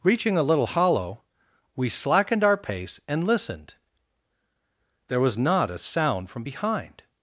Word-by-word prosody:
Reaching 210 +1 +2
a 160 - +3
little 155 +1 +3
hollow, 115 - 0 0.5
we 130 - -2
slackened 205 - +2
our 205 -1 +5
pace 95 - -7
and 150 +3 -2
listened. 185 - -2 1.3
There 125 0 0
was 130 -4 +1
not 175 +9 +2
a - - -8
sound 120 - -1
from 115 +3 -11
behind. 210 - -5
155 Hz, 140 wpm, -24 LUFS, 115-195 Hz, 1.3 s, our